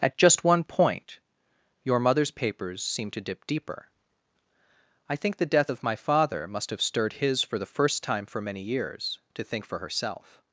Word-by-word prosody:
At 130 0 +1
just 175 -2 +9
one 170 0 +6
point - - +1 0.6
your 125 -2 +2
mother's 130 +4 +3
papers 105 -8 -5
seem 110 -4 -3
to 110 - -7
dip 95 -1 -9
deeper. 150 0 -5 1.2
I 145 - 0
think 205 +7 -2
the 175 - +1
death 145 -3 +3
of 130 - -5
my 115 -1 0
father 150 +6 +1
must 105 +1 -5
have 110 - -7
stirred 110 -2 +1
his 140 -2 +1
for - - -1
the - - -5
first 145 0 +1
time 105 -1 -2
for 110 +2 -7
many 100 -2 -7
years 120 +6 -4
to - - -6
think - - -6
for - - -7
herself. - - -6
130 Hz, 190 wpm, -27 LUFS, 105-150 Hz, 1.2 s, just